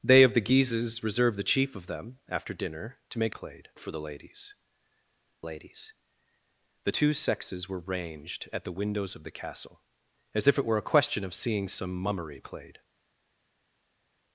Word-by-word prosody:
They 130 +1 +11
of 130 - +6
the 120 - +4
Guises 120 -1 +4
reserved 110 0 +2
the 100 - -2
chief 135 +2 +2
of 95 -3 -11
them, 115 +7 -9
after - - -5
dinner, 110 +12 -7
to 120 - -5
make 110 -1 0
played - - -13
for - - -9
the 80 - -7
ladies 75 - -5 0.9
ladies; 440 - -7 0.9
the - - 0
two 150 0 +3
sexes 95 -9 0
were 95 -1 -5
ranged 85 -4 -7
at - - -6
the 90 - -6
windows 100 0 -2
of 75 - -16
the - - -10
castle, - - -6 0.5
as 110 +6 +5
if 140 - +4
it 140 - 0
were 115 -1 +2
a - - 0
question 145 -7 +3
of 95 -2 -6
seeing 100 -1 +3
some 90 -1 +2
mummery 90 -7 -5
played. - - -14
105 Hz, 165 wpm, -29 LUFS, 90-125 Hz, 0.9 s, They